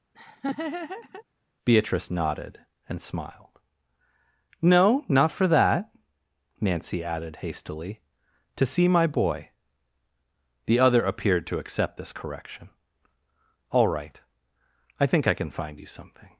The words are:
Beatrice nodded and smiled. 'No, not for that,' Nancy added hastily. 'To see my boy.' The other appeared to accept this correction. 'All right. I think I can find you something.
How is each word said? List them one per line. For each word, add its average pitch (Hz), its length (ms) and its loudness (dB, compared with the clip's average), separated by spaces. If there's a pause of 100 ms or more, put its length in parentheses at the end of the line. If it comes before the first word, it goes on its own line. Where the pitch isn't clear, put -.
(1600)
Beatrice 107 460 2
nodded 78 500 -4 (280)
and 90 120 -6
smiled. - 600 -12 (1000)
'No, 180 480 4
not 147 220 4
for 190 160 0
that,' 139 440 2 (720)
Nancy 87 420 -2
added 80 340 -6
hastily. 85 640 -10 (560)
'To 135 100 2
see 175 220 2
my 170 180 4
boy.' 85 440 -2 (1160)
The 117 120 4
other 123 240 6
appeared 92 460 0
to 85 100 -2
accept - 400 -4
this - 160 -10
correction. - 580 -12 (1000)
'All 120 180 4
right. 76 320 -4 (760)
I 143 80 4
think 147 200 2
I 95 80 2
can 82 160 -4
find 76 280 -8
you 80 80 -16
something. - 540 -18